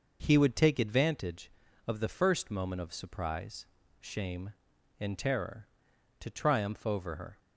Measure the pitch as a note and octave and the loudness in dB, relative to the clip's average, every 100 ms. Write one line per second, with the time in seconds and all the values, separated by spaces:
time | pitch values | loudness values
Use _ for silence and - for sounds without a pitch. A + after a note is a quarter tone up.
0 | _ _ - D3 C#3+ - D#3 C3+ G#2+ A#2+ | _ _ 6 8 8 6 4 4 0 2
1 | D#3 D3 F#2 E2+ - - _ _ - G#2+ | 2 0 -6 -8 -16 -20 _ _ -8 -4
2 | G#2+ - F#3+ F3 - G2+ F#2 F2+ E2 - | -4 0 2 2 -2 -4 -2 -4 -6 -10
3 | F2+ - E2 E2 G2+ - - _ _ _ | -12 -6 -4 -4 -8 -14 -18 _ _ _
4 | - - F#2+ F2+ F#2+ - _ _ _ _ | -10 -6 -4 -6 -8 -14 _ _ _ _
5 | G2+ G2 C#3 B2 F2 G#2+ - _ _ _ | -6 -4 -2 -2 -4 -10 -18 _ _ _
6 | _ _ A#2 - D3+ B2+ G2+ G#2+ A2 G2+ | _ _ -12 -2 2 2 0 -2 -2 -2
7 | F2+ D#2 F#2 F#2+ _ | -4 -8 -10 -14 _